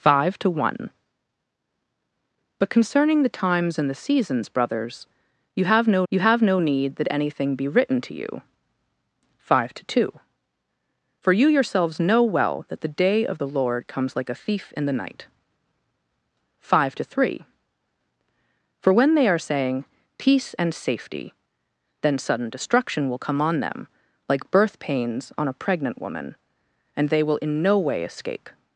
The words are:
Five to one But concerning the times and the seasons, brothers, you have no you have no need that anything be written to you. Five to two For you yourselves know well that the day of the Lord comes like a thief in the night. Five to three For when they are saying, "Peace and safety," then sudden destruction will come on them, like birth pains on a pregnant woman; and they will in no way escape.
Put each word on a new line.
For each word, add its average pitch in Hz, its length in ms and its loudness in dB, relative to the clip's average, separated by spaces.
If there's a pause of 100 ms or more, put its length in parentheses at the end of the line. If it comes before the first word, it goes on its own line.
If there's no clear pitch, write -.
Five 147 380 4
to 196 100 0
one 151 400 -2 (1700)
But - 140 0
concerning 294 500 4
the 262 80 2
times 175 480 0
and 147 100 0
the 135 140 -6
seasons, 185 480 0
brothers, 117 560 -4 (480)
you 185 120 0
have 220 220 2
no 185 200 2
you 185 120 0
have 226 220 4
no 190 200 4
need 139 340 0
that - 160 -4
anything 147 460 -2
be 135 100 -6
written 139 360 0
to - 120 -14
you. - 280 -10 (920)
Five 123 380 0
to - 120 -18
two - 260 0 (1040)
For - 140 0
you 233 160 4
yourselves 202 500 0
know 202 240 2
well 131 460 0
that - 140 -10
the 156 140 -6
day 202 300 0
of 156 140 -6
the 139 100 -4
Lord 123 400 -2
comes 131 260 -4
like 127 140 -6
a 123 60 -6
thief - 420 -6
in 151 80 -4
the 143 80 -2
night. - 340 -8 (1300)
Five 147 360 0
to 135 80 -6
three - 420 -2 (1400)
For 196 100 6
when 262 220 4
they 269 160 4
are 165 160 0
saying, 131 400 -2 (320)
"Peace 269 380 2
and 170 180 0
safety," - 600 -6 (680)
then 143 160 2
sudden 120 320 -4
destruction 147 580 0
will 127 160 -6
come 143 160 -2
on 156 220 0
them, - 260 -8 (400)
like 139 240 -2
birth 202 280 2
pains 120 580 -4
on 147 100 -2
a - 60 -4
pregnant 151 480 -4
woman; 76 340 -10 (580)
and 147 140 0
they 156 160 0
will 151 140 -2
in 151 240 -4
no 202 180 2
way 120 240 -2
escape. - 460 -10 (260)